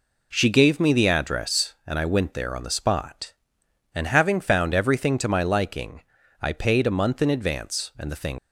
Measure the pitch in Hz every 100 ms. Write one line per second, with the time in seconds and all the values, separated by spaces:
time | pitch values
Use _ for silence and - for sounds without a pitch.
0 | _ _ _ - 120 110 147 151 160 123
1 | 101 82 69 62 - - - _ - 78
2 | 80 98 87 - 62 64 60 - - 92
3 | - - - _ _ _ _ _ _ 85
4 | 80 143 160 98 - 95 85 90 110 135
5 | 143 131 110 95 87 101 95 71 55 -
6 | _ _ _ _ 73 78 113 117 120 95
7 | 107 127 147 139 90 69 53 - - -
8 | 76 73 - 65 _